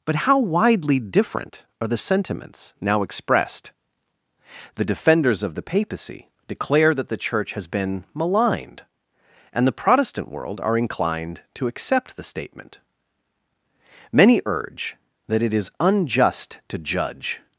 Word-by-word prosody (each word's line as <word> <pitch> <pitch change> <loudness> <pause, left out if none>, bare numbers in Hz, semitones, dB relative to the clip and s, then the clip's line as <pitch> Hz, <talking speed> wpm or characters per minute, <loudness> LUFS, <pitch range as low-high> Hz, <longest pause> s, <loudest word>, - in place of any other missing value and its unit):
But 155 +5 -1
how 275 0 +7
widely 175 - +3
different 105 -6 -2
are 115 - -3
the 120 +1 -1
sentiments 190 - -2
now 105 +1 +1
expressed. 95 - -1 1.0
The - - -1
defenders 140 - +3
of 90 -7 -4
the - - -6
papacy 200 +4 -4 0.2
declare 155 +2 +3
that 130 -3 -5
the 110 - -3
church 110 -3 -2
has 100 -6 -8
been 95 -1 -4
maligned; 195 +8 0 0.7
and 125 +2 +2
the - - -3
Protestant 260 0 +2
world - - -8
are 115 +1 +1
inclined 80 -8 -3
to 125 - -2
accept 255 - -1
the - - -12
statement. - - -10 1.3
Many 245 -2 +8
urge - - -5 0.3
that 110 +1 +1
it 115 -2 0
is 105 -4 -1
unjust 185 - +2
to - - -5
judge 80 - -4
130 Hz, 135 wpm, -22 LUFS, -, 1.3 s, Many